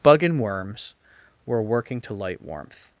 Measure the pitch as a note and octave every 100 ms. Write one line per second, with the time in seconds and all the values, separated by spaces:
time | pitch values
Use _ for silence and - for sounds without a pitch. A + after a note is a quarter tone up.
0 | D3 D3+ E3+ D#3+ G#2+ F#2+ F#2+ - - -
1 | _ - - _ - A#2 G#2+ A#2+ - B2
2 | - G2+ F#2+ F2+ - D2+ - - - _